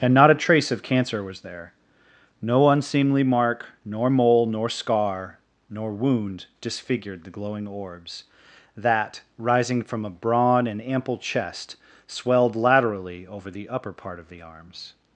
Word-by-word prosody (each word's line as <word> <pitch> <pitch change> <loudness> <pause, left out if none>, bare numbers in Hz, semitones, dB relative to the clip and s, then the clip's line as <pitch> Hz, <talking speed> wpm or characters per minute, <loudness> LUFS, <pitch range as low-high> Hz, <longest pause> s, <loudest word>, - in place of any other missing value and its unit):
And 125 0 +4
not 145 +3 +10
a - - +6
trace 150 -1 +3
of - - -3
cancer 125 -5 -1
was 95 0 -12
there: 85 -2 -15 0.7
no 130 +6 +4
unseemly 140 -1 +2
mark, 120 -2 +1 0.2
nor 110 +4 -2
mole, 120 -3 +4
nor 110 +1 -3
scar, 105 -5 -3 0.3
nor 110 +1 -8
wound 105 -4 -3
disfigured 110 -6 -6
the - - -17
glowing 105 +2 -9
orbs 90 -4 -12 0.5
that, 110 -3 -1 0.2
rising 120 +1 0
from 110 0 -7
a 105 - -8
broad 120 +6 +2
and 105 -1 -7
ample 130 0 -4
chest, - - -6 0.3
swelled 125 -2 +1
laterally 105 -7 +1
over 100 -1 -13
the 100 +3 -13
upper 125 -5 -7
part 90 -1 -13
of 80 -2 -22
the 90 -1 -19
arms. 80 +2 -17
115 Hz, 150 wpm, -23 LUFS, 100-125 Hz, 0.7 s, not